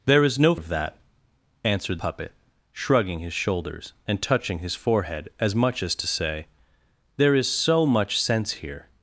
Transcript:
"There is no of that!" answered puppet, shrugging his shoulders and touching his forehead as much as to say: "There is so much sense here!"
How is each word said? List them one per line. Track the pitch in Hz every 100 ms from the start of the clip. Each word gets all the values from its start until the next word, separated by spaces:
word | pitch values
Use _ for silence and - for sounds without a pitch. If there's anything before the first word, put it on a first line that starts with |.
"There | - 143
is | 147 123
no | 156
of | 170 82
that!" | 80 78 - _ _ _ _ _ _
answered | 110 98 - 87
puppet, | 87 - 80 _ _ _ _
shrugging | - - 131 95 85
his | 85
shoulders | - - 90 80 80 - _ -
and | 101
touching | - 127 - 85
his | 90 -
forehead | - 110 82 78 73 -
as | 110
much | 110 127 117
as | 90 -
to | -
say: | - 82 78 - _ _ _ _ _ _ -
"There | 143
is | 139 123
so | - - 165
much | 151 117 101 -
sense | - 113 104 -
here!" | 73 71 - _